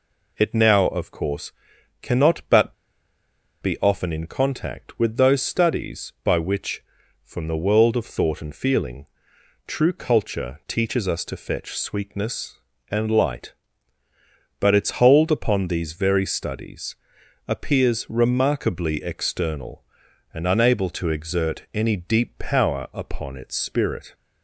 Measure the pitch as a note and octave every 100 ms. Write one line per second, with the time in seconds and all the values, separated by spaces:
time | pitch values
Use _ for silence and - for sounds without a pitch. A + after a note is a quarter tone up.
0 | _ _ _ _ A2 A2+ A2 G2+ F#2 F2+
1 | E2 - D#2 D2 - _ _ _ _ _
2 | - B2 D3 E3 _ A2 - _ _ _
3 | _ _ _ _ _ _ G2 - G2+ G2
4 | F2 D#2+ E2 - C3+ C3 D2 G#1+ - -
5 | A#2 A#2 C3 C#3 - - E3+ G2 G#1 A1+
6 | - _ - F2 E2+ G2 - - _ _
7 | _ _ _ - D#2+ D#2+ F#2 G#2+ A#2 A#2
8 | - - E2 D2+ D2+ - C3 B2+ C2+ B1+
9 | C#2+ _ _ _ _ _ - - D#3+ F3+
10 | - A#2 - - B1+ C#2 - - A2+ B2
11 | F#2+ E2 - F#2+ - D#2 - - - G#2
12 | G2+ G2+ A2 - - - _ _ _ G#2+
13 | A2 A2 D#2+ A#1+ - _ _ _ _ _
14 | _ _ _ _ _ _ G2+ G2+ - -
15 | B2+ D3 D#3+ D3+ - G2+ F2+ E2+ D#2+ -
16 | G2 G2 F#2+ - D#2+ C2+ G1+ G1+ - -
17 | _ _ _ _ - A2+ - C3+ B2+ A2+
18 | - A2+ A#2+ B2+ C3+ D3 A#2 F2 E2 D2+
19 | F2 - - - E2 D2+ A1+ A#1+ _ _
20 | _ _ _ E2 F2 G2+ A#2+ A2+ F#2 -
21 | E2+ D#2+ D#2+ F2 D#2+ D#2 - G#2+ A2+ G2+
22 | - A2+ A#2+ _ - C3+ G2 C#2 - G#2
23 | - - C#2+ C2+ - - - A#2+ G2+ C2+
24 | - - _ _